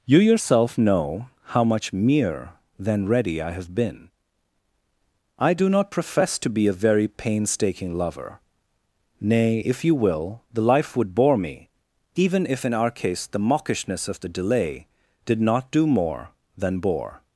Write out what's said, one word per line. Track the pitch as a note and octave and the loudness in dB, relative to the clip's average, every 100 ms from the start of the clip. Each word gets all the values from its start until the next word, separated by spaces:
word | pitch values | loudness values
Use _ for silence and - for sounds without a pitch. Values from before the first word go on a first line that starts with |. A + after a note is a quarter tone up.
You | - D3 | 6 6
yourself | G#3+ A3+ - A#2+ A#2 - | 6 4 4 4 4 2
know | G#2+ F#2+ D2 F2 B2 _ - | 4 4 0 -6 -10 _ -4
how | A#2+ | 0
much | A#2 A2 - | 2 0 -2
mere | F#2+ A2+ D3 G2+ C#2 C#2 - _ - | 0 2 2 0 -4 -12 -20 _ -8
than | G2+ G#2 G2 | -2 -2 0
ready | B2 G2+ D#2+ | 0 0 -4
I | D#2+ | -6
have | F2+ F2 | -8 -6
been. | F#2 A2+ - - _ _ _ _ _ _ _ _ _ _ _ _ _ | -4 -4 -6 -20 _ _ _ _ _ _ _ _ _ _ _ _ _
I | C#3 | 0
do | F3 F#3+ | 2 2
not | G3 G3+ | 2 0
profess | - E3+ - F3+ - | -4 -2 0 0 -2
to | C3+ | -2
be | A2 G#2 | 2 0
a | |
very | F#2 A2 G#2+ | 2 2 2
painstaking | G#2+ - A#2 G#2+ G#2 - G#2 - F#2 | 0 -4 -4 -2 -2 -2 -2 -2 -6
lover; | E2+ E2+ D2+ A1 - _ _ _ _ _ _ _ _ | -4 -4 -6 -16 -16 _ _ _ _ _ _ _ _
nay, | G#2 A2+ A2+ A2+ | 0 2 2 0
if | A2 B2 | -2 -2
you | E3 | 0
will, | D3+ G#2 D#2+ E2+ A2+ _ | 2 2 0 -6 -10 _
the | A2+ | 0
life | A2+ C3+ D3+ B2+ | 2 2 2 -2
would | G#2 | -2
bore | F2+ C#3 B2 | 2 4 2
me, | E2 C2 - _ _ _ _ | -2 -10 -20 _ _ _ _
even | - F#3 F#3+ E3+ | -2 0 0 -2
if | C3 | -2
in | B2+ | -2
our | A2+ A#2 | 0 -2
case | - G2 F2 - | -2 -4 -4 -6
the | G#2 | -2
mawkishness | G#2+ D3+ - A2 - F2+ - | 0 -2 -2 -6 -6 -8 -6
of | F#2+ | -8
the | F2+ | -8
delay | F2 F#2 B2 E2+ C2 - _ _ _ | -6 0 0 0 -6 -16 _ _ _
did | - A2 | -4 0
not | A2 A#2+ B2+ | 2 0 0
do | D#3 D#3+ | 0 2
more | A#2 E2 B1+ - _ _ - | 2 0 -6 -12 _ _ -6
than | F#2 F#2 | -4 -2
bore. | F#2+ D#2 G#1 - _ | -2 -2 -6 -14 _